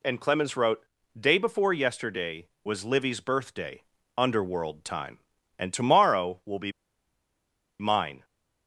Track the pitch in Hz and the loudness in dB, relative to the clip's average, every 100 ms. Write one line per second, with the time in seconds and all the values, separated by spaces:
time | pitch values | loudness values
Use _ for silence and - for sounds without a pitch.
0 | 143 123 - 151 143 131 117 110 _ _ | -2 -2 0 2 0 2 2 2 _ _
1 | _ 117 139 180 220 - 196 170 131 - | _ -2 2 2 2 0 0 2 0 0
2 | 117 95 85 80 82 _ 104 101 104 135 | -6 -4 -6 -8 -16 _ -6 -6 0 0
3 | 131 110 - 135 123 - 78 - _ _ | 0 -4 -2 -4 -4 -10 -10 -12 _ _
4 | _ - 127 113 92 87 80 78 - 85 | _ 0 2 2 -2 -4 -6 -8 -8 -8
5 | 67 - _ _ _ - 92 - 123 170 | -8 -14 _ _ _ -8 -6 -2 4 6
6 | 196 101 90 90 - 98 101 - _ _ | 6 4 0 -6 -8 -6 -6 -10 _ _
7 | _ _ _ _ _ _ _ - 104 104 | _ _ _ _ _ _ _ -6 0 0
8 | 80 67 _ _ _ _ | 0 -10 _ _ _ _